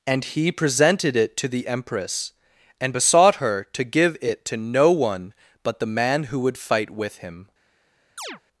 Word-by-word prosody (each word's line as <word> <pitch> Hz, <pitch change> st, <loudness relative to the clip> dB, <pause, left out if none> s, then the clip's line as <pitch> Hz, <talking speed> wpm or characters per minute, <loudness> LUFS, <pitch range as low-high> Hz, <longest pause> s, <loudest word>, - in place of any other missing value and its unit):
And 130 Hz, -1 st, 0 dB
he 155 Hz, +6 st, -1 dB
presented 150 Hz, 0 st, +2 dB
it 110 Hz, -1 st, 0 dB
to 140 Hz, -, -1 dB
the 125 Hz, -1 st, -6 dB
Empress, 125 Hz, 0 st, -5 dB, 0.5 s
and 130 Hz, 0 st, -3 dB
besought 170 Hz, +11 st, +7 dB
her 100 Hz, -, -3 dB
to 130 Hz, -, -3 dB
give 160 Hz, +7 st, +2 dB
it -, -, -5 dB
to 120 Hz, -, -5 dB
no 120 Hz, +8 st, +3 dB
one 100 Hz, -, -2 dB, 0.3 s
but -, -, -4 dB
the -, -, -1 dB
man 120 Hz, +7 st, -1 dB
who 140 Hz, +1 st, -6 dB
would 130 Hz, 0 st, -2 dB
fight 110 Hz, -4 st, -2 dB
with 105 Hz, -1 st, -8 dB
him. 90 Hz, +2 st, -17 dB
130 Hz, 165 wpm, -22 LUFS, 110-150 Hz, 0.5 s, besought